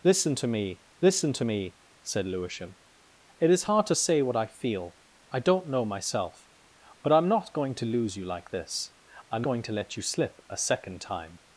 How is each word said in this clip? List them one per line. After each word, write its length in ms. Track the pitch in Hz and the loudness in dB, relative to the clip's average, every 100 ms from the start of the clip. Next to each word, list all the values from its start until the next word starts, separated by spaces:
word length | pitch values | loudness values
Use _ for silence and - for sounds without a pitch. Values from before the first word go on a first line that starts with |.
"Listen 320 | 180 190 156 | 4 4 2
to 120 | 135 123 | 0 0
me 340 | 110 101 90 - - | 0 -2 -6 -16 2
listen 320 | 185 185 156 | 4 4 0
to 120 | 127 | 0
me," 340 | 117 104 92 - - - | 0 0 -4 -10 -20 -16
said 240 | - 104 | -6 -4
Lewisham. 500 | 95 92 90 - 92 - _ _ _ _ _ - | -2 -4 -4 -8 -12 -16 _ _ _ _ _ 0
"It 120 | 165 | 4
is 120 | 180 | 4
hard 220 | - 214 208 | 4 2 2
to 80 | |
say 260 | 160 - 156 | 0 2 2
what 160 | 127 117 | 2 0
I 100 | 110 | -2
feel. 500 | - 123 98 87 - _ _ - | -4 -2 -2 -4 -14 _ _ -6
I 80 | 131 | 0
don't 300 | 175 185 160 | 2 2 2
know 160 | 131 | -2
myself.... 640 | 110 98 - 113 87 - - _ - - - - | -2 -4 -4 -2 -4 -8 -20 _ -20 -20 -20 -6
But 80 | 147 | 4
I'm 180 | 156 180 | 6 6
not 240 | 220 - | 0 0
going 220 | 151 135 | -4 -4
to 100 | 120 | -4
lose 320 | 117 120 113 95 | -2 0 -2 -4
you 80 | |
like 240 | 90 87 - | -6 -8 -6
this. 440 | 95 82 - - - - - - | -8 -6 -8 -8 -14 -20 -20 -8
I'm 180 | 113 | -4
going 200 | 135 120 | -2 -2
to 80 | 113 | -4
let 240 | 104 98 - | -6 -6 -6
you 60 | |
slip 420 | - - 127 - - | -4 -2 -2 -6 -12
a 80 | 98 | -6
second 440 | - 123 - 90 | -2 -2 -2 -12
time. 380 | - 92 80 87 - | -8 -8 -8 -18 -20